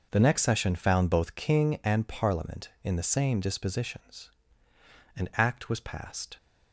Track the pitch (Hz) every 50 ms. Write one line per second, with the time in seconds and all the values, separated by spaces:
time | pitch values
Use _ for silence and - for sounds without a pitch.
0 | _ _ - 101 110 143 160 - - - 113 - - 101 87 - - 98 92 92
1 | 90 87 87 85 82 - - - - - 151 151 151 151 151 - - 107 107 110
2 | 110 - - - - 104 95 82 80 - - 85 - - _ _ - 101 92 85
3 | 85 - - 139 139 135 123 101 95 98 - - - 98 92 120 123 - - -
4 | _ - - - - - _ _ _ _ _ _ _ _ _ _ - - - -
5 | - _ _ - 90 - - - 113 120 - - - - 117 - _ - - -
6 | - - - - - - - - _ _ _ _ _ _